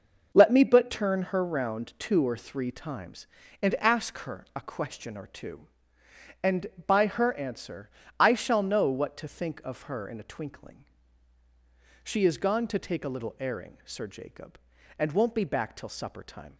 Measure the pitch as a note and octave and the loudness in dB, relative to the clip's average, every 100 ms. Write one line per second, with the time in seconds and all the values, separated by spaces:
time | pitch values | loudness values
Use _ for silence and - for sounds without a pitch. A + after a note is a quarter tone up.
0 | _ _ _ F#3+ G3 B3+ B3+ B3 B3 - | _ _ _ 8 10 10 8 6 6 -2
1 | G3+ F#3+ F3+ F#3+ F3+ D3+ B2 A2 A#2 _ | 0 0 0 -2 0 -2 -2 -4 -8 _
2 | - F#3 B2+ A#2 - C#3 B2+ - D#3+ B2 | 2 4 4 -2 -6 -4 -4 -6 -10 -10
3 | F#2 G2+ - - - - G3 G3+ A3 A#3 | -10 -16 -20 -20 -20 -2 0 4 2 2
4 | - - - G2 - - - - D3 - | -2 -8 -10 -10 -10 -12 -10 -6 -6 -6
5 | - G#2 F#2+ - G#2 D2+ - _ _ _ | -12 -12 -14 -12 -12 -12 -18 _ _ _
6 | _ - - - F#3+ F#3 - - - G3 | _ -20 -20 -4 -2 -2 -6 -12 0 2
7 | G#3+ - A#3+ F#3+ C3+ A2+ - F#2 G#2 - | 2 0 -2 -2 -8 -8 -14 -14 -16 -20
8 | - _ E3 - - A3 F#3+ G#3 D#3 C3 | -20 _ 4 4 0 0 2 2 2 0
9 | C#3+ - D3+ - E3+ - - B2 - B2+ | -4 -6 -14 -8 -8 -8 -12 -12 -10 -8
10 | G2+ A2 - - D3 - - - - _ | -8 -12 -14 -12 -12 -12 -20 -20 -20 _
11 | _ _ _ _ _ _ _ _ _ - | _ _ _ _ _ _ _ _ _ -20
12 | - G#3+ F#3 C#3 F#3+ A3 A#3 G3+ - E3 | -6 4 4 4 0 0 0 -4 -2 -4
13 | C#3+ B2+ A2+ - C3+ G#2 - - - - | -4 -6 -6 -6 -6 -6 -8 -18 -14 -10
14 | G#2+ - - - - - _ _ - - | -10 -10 -16 -16 -18 -20 _ _ -20 -6
15 | D3+ E3 A#3 A#3 F3 C3+ A2 - A2 - | -2 2 2 0 0 -2 -2 -8 -12 -8
16 | A2 F#2+ - - D2 | -10 -10 -16 -16 -18